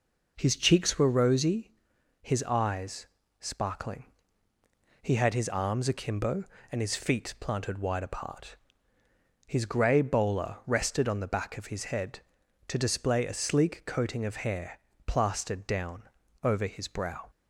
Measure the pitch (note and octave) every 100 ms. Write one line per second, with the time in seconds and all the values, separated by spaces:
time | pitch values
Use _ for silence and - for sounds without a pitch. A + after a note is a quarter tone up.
0 | _ _ _ - C#3 - - F3 F3+ -
1 | C#3 B2 B2 C3 D#3 G#3+ - _ _ _
2 | _ _ - B2 - A#2 A2 F#2+ F#2+ -
3 | - _ _ _ - - G2 F2+ - F#2+
4 | - _ _ _ _ _ _ _ _ _
5 | - A#2+ A#2+ A#2 G#2+ F#2+ G2 A2+ B2+ B2+
6 | - G#2 A2+ F3+ F#3+ - - B2 G#2+ -
7 | - A#2+ - - - G#2 F#2+ G2 F#2+ F#2
8 | F2+ - - - - - _ _ _ _
9 | _ _ _ _ _ C3+ A2 A#2+ A2+ C#3
10 | C3+ A#2+ G#2 G2 - - - A#2 - -
11 | A#2+ G#2 G2 G2+ - - - G2+ - A#2
12 | F#2 - _ _ _ _ - B2+ B2 -
13 | C3 A#2+ A#2 - - D3 E3 - - -
14 | A#2+ A#2 G#2+ - A#2 F#2 F2 - _ _
15 | - - G#2 F#2+ - F#2+ - G2 F2 F2+
16 | - _ _ _ C3 G#2 G2+ - - -
17 | F2+ - - _